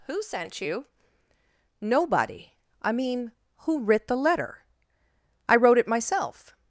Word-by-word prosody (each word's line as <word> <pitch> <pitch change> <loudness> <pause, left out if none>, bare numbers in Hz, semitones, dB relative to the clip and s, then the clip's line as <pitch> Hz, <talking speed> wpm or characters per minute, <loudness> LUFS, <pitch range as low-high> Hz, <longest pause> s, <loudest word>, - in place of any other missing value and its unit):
"Who 410 - -4
sent 430 - -8
you?" - - -5 0.9
"Nobody." 255 +11 -1 0.2
"I 210 - 0
mean, 245 0 -3 0.3
who 315 -4 -1
writ 215 0 +2
the 250 - 0
letter?" 315 +7 -1 0.8
"I 235 - +8
wrote 240 0 +7
it 235 - +4
myself." 380 - -3
245 Hz, 125 wpm, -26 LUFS, 230-320 Hz, 0.9 s, I